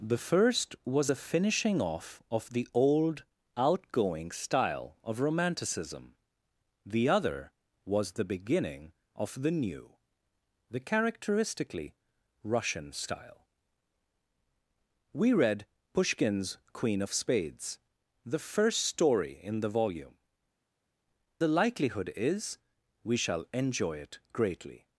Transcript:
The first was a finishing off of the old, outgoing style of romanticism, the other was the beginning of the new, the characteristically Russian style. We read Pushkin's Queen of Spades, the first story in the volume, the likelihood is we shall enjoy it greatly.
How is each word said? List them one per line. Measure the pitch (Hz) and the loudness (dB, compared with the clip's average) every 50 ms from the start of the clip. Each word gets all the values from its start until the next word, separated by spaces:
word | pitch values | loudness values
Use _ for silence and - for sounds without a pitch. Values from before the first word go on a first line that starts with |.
The | 107 110 120 | 0 0 -2
first | 117 - - 170 180 220 247 233 - - _ - _ _ | -2 0 2 4 6 6 6 4 0 -4 _ -10 _ _
was | 127 127 147 147 131 | 0 0 2 2 2
a | 135 | 0
finishing | - - - - 165 190 214 214 - - 220 202 156 | -2 -2 0 0 2 2 2 0 2 0 2 2 2
off | 98 85 80 - - - - - _ _ | 2 0 -2 -4 -8 -12 -18 -20 _ _
of | 117 113 - - | -2 -2 -2 -2
the | 120 123 123 - - | -2 -2 -2 2 2
old, | 120 135 139 147 156 160 165 160 143 - _ _ _ _ _ _ | 4 6 6 6 4 2 0 -2 -4 -12 _ _ _ _ _ _
outgoing | 117 127 147 175 190 - _ - 127 104 95 82 78 82 85 | 2 4 4 4 2 -2 _ 0 2 2 2 0 -4 -6 -8
style | - - - - - 135 117 90 76 65 60 60 - _ _ | -8 -10 -4 0 2 2 2 2 -2 -4 -8 -12 -16 _ _
of | 113 110 113 | -8 -4 -2
romanticism, | 135 151 160 170 175 180 170 - 113 - - 98 82 71 73 65 64 62 _ _ _ _ _ _ _ _ _ _ _ _ _ _ _ | 0 0 0 0 0 0 -2 -2 -4 -4 -4 -6 -6 -8 -10 -14 -14 -18 _ _ _ _ _ _ _ _ _ _ _ _ _ _ _
the | 101 104 117 117 139 | -2 0 2 4 4
other | 180 208 165 95 71 67 71 - _ _ _ _ _ _ _ | 4 2 2 0 -4 -4 -10 -14 _ _ _ _ _ _ _
was | 95 98 104 104 - - | 0 0 0 0 -2 -4
the | - 101 | -4 -4
beginning | 90 101 90 95 110 147 185 127 80 69 69 76 82 _ _ _ _ _ | -2 -4 -6 -2 -2 -2 -2 -2 -4 -8 -12 -16 -20 _ _ _ _ _
of | - 107 - - 131 131 | -8 -6 -6 -6 -4 -2
the | 160 | -2
new, | 175 160 127 95 76 65 60 - - _ _ _ _ _ _ _ _ _ _ _ _ _ _ _ | 0 0 -2 -2 -4 -8 -14 -18 -20 _ _ _ _ _ _ _ _ _ _ _ _ _ _ _
the | 110 127 | -10 -10
characteristically | 131 - 214 220 226 226 226 - - - 202 214 220 - - - 151 - - 85 76 69 _ _ _ _ _ _ _ _ _ _ - | -4 0 0 0 0 0 -2 -4 -2 0 2 2 2 0 -2 -6 -6 -6 -4 -8 -8 -8 _ _ _ _ _ _ _ _ _ _ -4
Russian | 107 113 117 110 - - 82 73 71 69 | 0 0 0 0 -2 -6 -6 -8 -10 -10
style. | - - - - - - - - _ _ _ _ _ _ _ _ _ _ _ _ _ _ _ _ _ _ _ _ _ _ _ _ _ _ _ _ _ _ _ _ _ _ _ - | -10 -8 -8 -8 -8 -10 -20 -20 _ _ _ _ _ _ _ _ _ _ _ _ _ _ _ _ _ _ _ _ _ _ _ _ _ _ _ _ _ _ _ _ _ _ _ -2
We | 135 202 254 254 | 2 4 4 6
read | 180 127 107 104 104 - _ _ _ _ _ _ | 6 6 4 4 0 -6 _ _ _ _ _ _
Pushkin's | 185 185 - - - 143 110 101 98 98 - - - _ _ | 0 0 0 2 2 2 2 2 0 -2 -4 -8 -12 _ _
Queen | _ - - 117 104 98 | _ -2 0 0 2 0
of | 98 - - | -2 -2 -4
Spades, | - - - 131 107 85 73 62 - - - - _ _ _ _ _ _ _ _ _ _ | -4 0 2 2 2 0 -2 -8 -10 -12 -12 -12 _ _ _ _ _ _ _ _ _ _
the | 117 135 151 | -6 -6 -6
first | - - - 208 214 226 220 - - | -6 -2 0 2 2 2 2 0 -2
story | - - - 175 151 123 101 80 69 69 78 87 | -4 0 4 4 4 4 4 0 -2 -8 -10 -6
in | 101 110 110 | -4 -4 -2
the | 107 107 | -2 0
volume, | 104 117 113 107 87 78 67 65 62 _ _ _ _ _ _ _ _ _ _ _ _ _ _ _ _ _ _ _ _ _ _ _ _ _ | 2 2 2 2 0 -6 -10 -12 -20 _ _ _ _ _ _ _ _ _ _ _ _ _ _ _ _ _ _ _ _ _ _ _ _ _
the | 165 156 156 | 2 4 4
likelihood | 170 208 240 233 - 151 120 - 104 90 82 - | 4 4 2 2 0 0 0 0 -2 -6 -6 -4
is | - 107 143 185 208 - - - _ _ _ _ _ _ _ _ _ _ | -2 0 0 0 -2 -6 -10 -12 _ _ _ _ _ _ _ _ _ _
we | 104 120 | 0 0
shall | 113 - - 87 82 82 _ - | 0 0 -2 -2 -4 -4 _ -4
enjoy | 123 131 131 123 - 104 85 78 76 | -2 -2 0 0 0 -2 -2 -2 -6
it | 73 - - - _ _ - | -10 -14 -16 -20 _ _ -2
greatly. | - 113 98 85 - - 71 60 58 _ _ _ | 0 0 0 0 -4 -10 -16 -16 -16 _ _ _